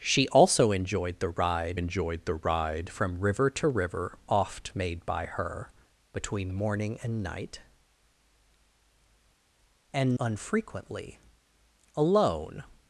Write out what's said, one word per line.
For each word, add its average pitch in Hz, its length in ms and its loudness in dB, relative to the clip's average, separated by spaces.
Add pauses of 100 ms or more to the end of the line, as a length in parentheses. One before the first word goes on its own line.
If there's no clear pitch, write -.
She - 260 4
also 139 420 6
enjoyed 90 480 -2
the 95 100 -2
ride 87 500 0
enjoyed 87 520 -2
the 87 100 0
ride 82 540 -2
from 90 320 -4
river 101 300 2
to - 180 0
river 90 600 -2
oft - 460 0
made 85 320 -4
by 85 200 -4
her - 460 -8 (400)
between 98 420 -4
morning 104 480 -2
and 113 220 -4
night, 87 380 -10 (2250)
and 131 260 2
unfrequently 110 1000 -4 (800)
alone! 156 680 2 (260)